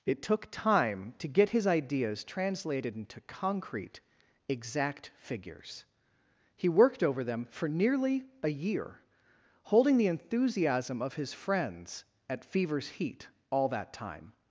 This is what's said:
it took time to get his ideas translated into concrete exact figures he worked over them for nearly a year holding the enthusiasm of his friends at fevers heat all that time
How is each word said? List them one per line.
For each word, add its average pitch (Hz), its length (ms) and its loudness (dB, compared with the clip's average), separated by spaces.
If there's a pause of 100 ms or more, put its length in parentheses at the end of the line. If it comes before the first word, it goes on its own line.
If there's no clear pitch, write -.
it 135 160 0
took - 300 -2
time 117 680 0
to - 80 -8
get 185 220 4
his 220 180 2
ideas 135 560 0
translated 156 720 -4
into 110 260 -12
concrete - 800 -6 (500)
exact 139 680 -4
figures - 680 -10 (720)
he 180 140 0
worked 220 340 6
over 135 200 2
them 117 260 -2
for - 200 -4
nearly 262 560 2 (180)
a 156 60 2
year 151 520 -4 (640)
holding 262 340 6
the 220 100 6
enthusiasm 165 920 0
of 131 140 -4
his 143 180 -6
friends 107 680 -4 (260)
at 127 160 -6
fevers 151 440 -2
heat - 380 -8 (220)
all 135 200 2
that 110 240 -4
time 87 400 -12 (160)